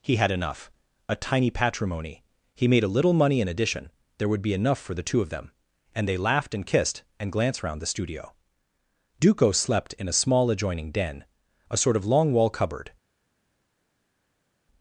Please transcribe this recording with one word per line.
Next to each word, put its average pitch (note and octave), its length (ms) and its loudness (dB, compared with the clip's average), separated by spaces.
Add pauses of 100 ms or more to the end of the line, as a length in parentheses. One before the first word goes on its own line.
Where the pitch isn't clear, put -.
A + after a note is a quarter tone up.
He C3 120 2
had G#2 160 2
enough: F2+ 400 -4 (360)
a A2 80 0
tiny B2+ 360 0
patrimony; F2 720 -4 (320)
he B2 120 0
made A#2+ 160 6
a F#2+ 80 0
little D#3 220 2
money C#3+ 260 2
in G2+ 80 0
addition: E2 440 -4 (260)
there G#2+ 100 -2
would G#2 140 0
be G2+ 140 0
enough A#2+ 240 0
for - 160 -8
the E2+ 80 -6
two - 180 0
of E2+ 80 -4
them. D2 220 -10 (420)
And G#2 160 -2
they F#2+ 80 -2
laughed A2+ 380 -2
and G2 100 -6
kissed - 380 -2 (160)
and G2+ 140 -6
glanced A#2+ 300 -2
round D#2 180 -6
the - 100 -6
studio. E2 420 -8 (840)
Duco C#3+ 320 6
slept - 460 -2
in F#2+ 100 -6
a F2 60 -4
small B2+ 360 2
adjoining F2+ 420 -2
den, D#2 340 -4 (460)
a A#2+ 60 -2
sort A#2+ 180 2
of G2 100 0
long C#3+ 260 2
wall A2+ 200 4
cupboard. D#2+ 400 -4 (1900)